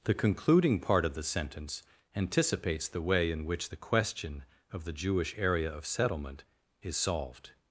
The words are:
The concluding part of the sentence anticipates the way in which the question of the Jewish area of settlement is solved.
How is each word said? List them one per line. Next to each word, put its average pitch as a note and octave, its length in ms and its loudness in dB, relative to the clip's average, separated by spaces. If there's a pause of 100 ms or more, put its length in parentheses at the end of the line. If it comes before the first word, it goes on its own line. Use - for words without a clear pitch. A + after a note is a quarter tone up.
The A2 100 2
concluding C3+ 640 4
part F2+ 260 4
of D#2 80 0
the D#2+ 100 -6
sentence D2+ 600 -6 (320)
anticipates F#2 720 0
the F2 140 -4
way E2+ 300 2
in D#2 140 -4
which E2 240 -4
the F#2 100 -10
question E2 680 -2 (260)
of E2 140 -8
the E2 80 -6
Jewish F2 440 -2
area F2 340 0
of D2+ 140 -10
settlement D2 600 -4 (360)
is F2 160 -6
solved. D2 560 -4 (200)